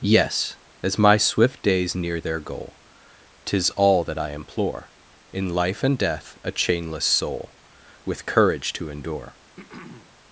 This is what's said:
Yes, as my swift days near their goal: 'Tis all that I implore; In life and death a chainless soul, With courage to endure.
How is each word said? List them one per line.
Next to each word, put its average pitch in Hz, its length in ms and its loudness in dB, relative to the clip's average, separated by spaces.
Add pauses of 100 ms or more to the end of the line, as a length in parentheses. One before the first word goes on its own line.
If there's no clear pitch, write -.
Yes, - 540 2 (240)
as 95 160 -2
my 104 200 8
swift - 440 2
days 92 320 2
near 85 260 -2
their 80 200 -4
goal: - 400 -10 (680)
'Tis 95 240 0
all 98 360 4
that 80 120 -4
I 76 140 -4
implore; 76 600 -4 (400)
In 95 180 -2
life 87 340 0
and 135 120 2
death 82 480 -4
a - 80 -4
chainless 82 540 -2
soul, - 480 -2 (500)
With - 220 -4
courage 92 480 2
to 80 160 -8
endure. 73 480 -8 (960)